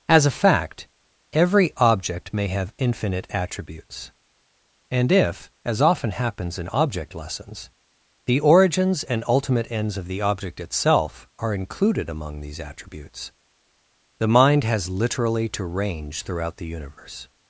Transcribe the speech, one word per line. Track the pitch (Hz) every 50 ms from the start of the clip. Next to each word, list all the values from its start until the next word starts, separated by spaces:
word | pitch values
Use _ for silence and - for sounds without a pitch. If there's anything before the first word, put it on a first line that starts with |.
| _
As | - 160 160 143
a | 143
fact, | - - - 196 151 85 82 - - - - _ _ _ _ _ _ _ _ _ -
every | 151 175 180 190 202 185 156 -
object | - 123 117 113 98 - - 87 90 _ - -
may | 104 101
have | 95 92 98 92 95 _
infinite | - 131 123 117 - - 101 92 92 - -
attributes; | - 98 90 - - - 85 - 82 80 - _ - - - - _ _ _ _ _ _ _ _ _ _ _ _ _ _ _ _
and | 127 127 123 127
if, | 180 202 135 87 87 - - - _ _ _
as | 120 113 104
often | 139 165 180 - - 113
happens | 92 - 123 113 - - 92 87 85 -
in | 92 -
object | - 123 160 143 98 87 78 - -
lessons, | 82 80 - - - - 104 107 - - - _ _ _ _ _ _ _ _ _ _ _
the | - 123 147
origins | - 147 160 185 190 180 - 185 185 185 190 147 -
and | - 127 113 -
ultimate | - 120 139 - - 127 117 117 -
ends | 117 110 107 107 95
of | 95 90
the | 87 92 98
object | 104 101 101 95 - 92 - -
itself | 87 - - - - 151 156 110 78 85 - - - _ _
are | - 113 113 104
included | 95 95 - - - 196 220 202 - 82 80
among | 78 78 76 76 73 73
these | 73 73 76 80
attributes, | 76 76 73 - - - - 78 71 - - - - - _ _ _ _ _ _ _ _ _ _ _ _ _ _ _ _ _
the | _ 113
mind | 110 117 123 131 143 147 147 127
has | 113 117 104 87 90
literally | 92 95 113 120 - - 120 113 113 113 113 110
to | - - 98
range | 85 85 95 101 104 87 80 76 73 73 -
throughout | - - 90 85 82 85 -
the | - 87
universe. | 82 82 82 73 69 69 - - - - - - _ _ _ _